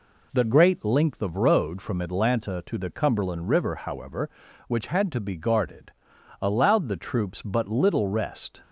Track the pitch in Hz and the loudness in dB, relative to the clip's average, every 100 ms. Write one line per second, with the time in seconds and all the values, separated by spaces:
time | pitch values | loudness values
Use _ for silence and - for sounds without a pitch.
0 | _ _ _ 127 117 135 180 185 107 131 | _ _ _ 0 4 6 6 4 0 2
1 | 156 - 95 85 123 160 78 92 - 90 | 2 0 -4 2 2 2 0 -6 -4 -2
2 | 85 92 113 123 104 90 - 107 90 - | -2 0 2 0 -2 -6 -4 -6 -6 -2
3 | 151 107 92 85 87 160 120 80 - 67 | 0 2 0 -2 0 0 0 -4 -6 -8
4 | 65 80 151 - - - - 117 - 170 | -8 -6 -6 -8 -20 -20 -4 -4 0 -2
5 | 202 123 101 87 95 98 85 - - _ | 0 -2 -4 -4 0 0 0 -8 -20 _
6 | _ _ - - 98 107 156 220 139 92 | _ _ -20 -4 -2 2 2 2 0 -6
7 | - 120 101 - 104 110 101 113 190 160 | -2 -2 -2 -6 -4 -2 0 0 2 2
8 | 101 107 - - - - - | 0 0 -2 -8 -16 -16 -20